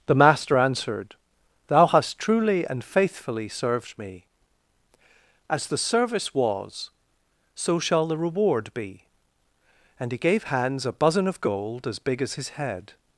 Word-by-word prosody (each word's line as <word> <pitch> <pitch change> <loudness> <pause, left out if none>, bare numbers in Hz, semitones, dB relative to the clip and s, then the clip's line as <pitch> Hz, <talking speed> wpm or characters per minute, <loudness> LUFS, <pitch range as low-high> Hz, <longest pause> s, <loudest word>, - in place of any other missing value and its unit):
The 150 - +4
master 145 -1 +6
answered: 130 -1 0 0.5
"Thou 160 +4 +8
hast 160 -3 +3
truly 215 -5 +2
and 125 -4 -7
faithfully 125 - -1
served 120 -1 -4
me; 95 -4 -13 1.3
as - - -1
the - - -3
service 230 -4 0
was, 110 -8 -3 0.6
so 170 -1 -1
shall 160 -1 +2
the 160 -1 -3
reward 170 - 0
be." 100 -6 -10 1.0
And 125 -1 -6
he 125 - -5
gave 195 +6 +2
Hans 130 0 -2
a 120 - -2
buzzin 165 +6 +2
of 190 - -4
gold 105 +5 -4
as - - -6
big 135 0 -3
as 130 - -3
his 140 -4 -8
head. 135 -11 -8
135 Hz, 145 wpm, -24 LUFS, 120-170 Hz, 1.3 s, Thou